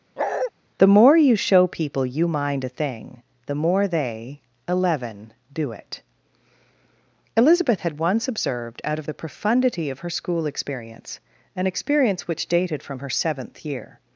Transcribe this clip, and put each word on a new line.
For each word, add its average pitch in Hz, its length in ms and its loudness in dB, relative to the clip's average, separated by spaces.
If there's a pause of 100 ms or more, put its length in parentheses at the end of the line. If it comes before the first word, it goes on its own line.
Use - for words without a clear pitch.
(800)
"The 196 80 8
more 226 280 8
you 285 200 6
show 185 320 4
people 143 360 -2
you 135 220 0
mind 143 380 -2
a 127 40 -4
thing, 123 540 -8 (240)
the 143 80 -6
more 175 320 0
they 135 540 -4 (280)
eleven 127 640 -2 (220)
do 147 180 -4
it;" - 300 -14 (1400)
Elizabeth 262 440 4
had 151 180 -4
once 190 280 0
observed 120 560 -4
out 151 140 -2
of 147 80 -8
the 147 100 -6
profundity 214 760 0
of 135 100 -6
her 175 100 -6
school 165 360 -2
experience, 123 760 -8 (380)
an 185 100 0
experience 247 580 0
which - 220 -4
dated 175 340 0
from 131 180 -10
her 135 100 -8
seventh - 560 -6
year. 135 340 -8 (160)